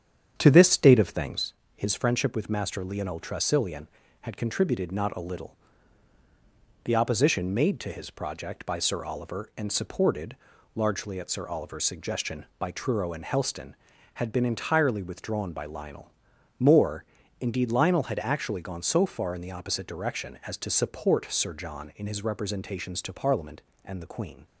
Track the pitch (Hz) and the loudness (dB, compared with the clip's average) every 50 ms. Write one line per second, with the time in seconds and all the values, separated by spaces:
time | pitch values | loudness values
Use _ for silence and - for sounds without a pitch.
0 | _ _ _ _ _ _ _ _ - 147 131 - 180 - - - - 139 127 110 | _ _ _ _ _ _ _ _ 8 10 12 12 10 10 6 8 10 10 10 10
1 | 95 - - - 71 67 - - - - _ _ _ _ _ - - 107 - - | 6 2 0 -6 -6 -4 -6 -8 -8 -10 _ _ _ _ _ -4 -4 -4 -2 0
2 | - 120 120 - - 120 - 110 104 - 107 104 101 - - 101 92 92 101 101 | 0 0 0 2 0 0 -2 -4 -4 -2 -2 -2 -2 -4 -4 -6 -6 -4 -4 -4
3 | 98 95 85 82 - - 98 78 - - 151 147 113 90 78 73 78 - _ _ | -4 -4 -4 -8 -6 -6 -4 -4 0 2 2 2 0 0 -6 -8 -10 -14 _ _
4 | _ _ _ _ - 117 104 - 117 113 - - 190 165 123 95 92 85 95 101 | _ _ _ _ -12 -12 -6 -4 -4 -4 0 0 2 2 2 -2 -2 -4 -2 -2
5 | 101 104 - - 85 90 92 85 - - - _ _ _ _ _ _ _ _ _ | -2 -2 -2 -4 -6 -6 -6 -6 -8 -12 -14 _ _ _ _ _ _ _ _ _
6 | _ _ _ _ _ _ _ _ _ - _ _ _ _ _ _ _ - 117 113 | _ _ _ _ _ _ _ _ _ -20 _ _ _ _ _ _ _ 2 2 2
7 | 123 - 117 98 131 165 - 98 90 92 98 113 143 196 175 - - 95 - - | 4 2 2 4 4 4 4 0 0 0 2 2 2 2 0 -2 -6 -8 -8 -8
8 | - - _ - - 76 78 80 82 87 98 _ - - 87 85 - - 101 87 | -12 -12 _ -8 -8 -6 -6 -6 -8 -8 -8 _ -6 -6 -4 -2 -2 -2 -2 -4
9 | 78 80 80 73 - - 90 98 107 - _ - 107 101 - - 107 - - - | -4 -6 -8 -8 -8 -8 -8 -8 -8 -8 _ -8 -6 -4 -4 -4 -6 -6 -2 2
10 | 190 170 98 78 80 113 - _ _ - - - _ _ _ 113 110 107 101 - | 2 2 2 0 -8 -10 -12 _ _ -20 -20 -20 _ _ _ 0 0 0 0 -2
11 | - 104 98 92 90 - - 101 87 76 85 80 78 - 80 78 - - 95 80 | -6 -8 -8 -8 -6 -6 -6 -6 -4 -6 -6 -6 -6 -8 -8 -4 -4 -4 -6 -6
12 | - - 107 - - - 82 76 73 - _ _ 95 90 - - - 131 120 107 | -6 -6 -4 -4 -4 -6 -8 -10 -12 -16 _ _ -6 -6 -6 -4 -2 -2 0 0
13 | 92 87 82 80 82 - - 135 131 - - - 67 69 73 _ _ - _ _ | -2 -2 -6 -8 -6 -2 0 0 0 -2 -6 -8 -12 -12 -16 _ _ -20 _ _
14 | - _ _ - 123 113 - 131 123 123 117 - - - 160 160 156 135 110 104 | -20 _ _ -6 -4 -2 0 0 2 2 0 -2 0 2 4 4 4 4 2 0
15 | 92 85 87 - - - 110 107 101 90 80 73 76 76 78 76 76 73 69 - | -4 -6 -8 -8 -4 -2 -2 -2 -2 -2 -4 -6 -8 -8 -8 -8 -10 -10 -12 -14
16 | - - _ _ _ _ _ _ _ _ _ _ 123 139 160 151 101 76 76 76 | -16 -20 _ _ _ _ _ _ _ _ _ _ 8 8 8 8 8 4 0 -6
17 | - _ _ - _ _ _ _ 131 120 113 127 127 117 117 120 147 180 180 160 | -10 _ _ -20 _ _ _ _ -4 -2 0 0 0 2 4 4 4 6 4 2
18 | 127 - 110 98 92 117 139 147 - - 107 90 82 - 87 85 - - - 170 | 0 0 -4 -4 -2 -2 -2 -2 -2 -4 -4 -4 -4 -6 -8 -4 -4 2 2 2
19 | 196 - - - 104 90 87 87 87 92 92 90 - - - - 95 - 87 80 | 2 2 -2 -4 -4 -4 -4 -6 -6 -8 -10 -8 -6 -6 -6 -6 -6 -8 -8 -4
20 | 98 120 - - - - - - - - 92 - - - - - 117 - - - | -4 -4 -4 -6 -10 -10 -14 -12 -10 -10 -10 -8 -6 -2 0 0 0 -2 -4 -2
21 | - 202 165 120 - - - - - 95 78 76 80 76 76 71 73 76 - - | 2 4 4 4 2 -4 -4 -4 -4 -4 -6 -8 -10 -10 -10 -10 -12 -12 -10 -8
22 | 104 104 107 98 101 110 107 - 107 95 104 98 90 - 101 90 - - 90 - | -6 -6 -6 -2 -2 -4 -2 -2 -4 -4 -4 -4 -4 -6 -8 -6 -6 -6 -8 -8
23 | - - - - - 139 135 98 78 73 69 - _ _ _ _ _ 98 95 92 | -8 -8 -10 -2 0 0 0 0 -2 -8 -14 -16 _ _ _ _ _ -10 -8 -8
24 | 85 - - - 104 78 71 67 78 _ _ _ | -8 -8 -8 -8 -8 -8 -10 -16 -20 _ _ _